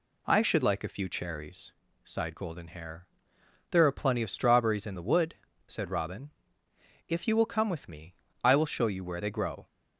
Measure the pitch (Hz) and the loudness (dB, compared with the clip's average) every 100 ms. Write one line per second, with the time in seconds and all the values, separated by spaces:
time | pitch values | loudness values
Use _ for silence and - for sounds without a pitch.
0 | _ _ - 190 226 - 117 98 - - | _ _ 2 2 4 2 2 0 -4 -4
1 | 95 - 87 78 76 - - _ _ _ | -6 -4 -6 -6 -10 -12 -16 _ _ _
2 | - - 82 78 87 85 85 87 82 82 | -8 -4 -4 -6 -8 -8 -12 -12 -12 -12
3 | - _ _ _ _ _ _ 175 156 - | -16 _ _ _ _ _ _ 4 4 4
4 | 139 123 110 - 123 120 113 104 104 90 | 0 2 -2 0 4 6 4 0 -2 -6
5 | 87 165 165 - _ _ _ - 92 90 | 0 2 0 -6 _ _ _ -6 -2 -2
6 | 80 98 147 _ _ _ _ _ _ _ | -2 -8 -12 _ _ _ _ _ _ _
7 | _ 165 - 220 220 - 220 175 - 76 | _ -4 2 2 2 0 -2 -2 -6 -12
8 | 80 _ _ _ 120 143 151 - 113 95 | -14 _ _ _ 4 6 4 0 0 0
9 | 90 87 104 104 90 69 - _ _ | -4 -4 -4 -2 -2 -4 -14 _ _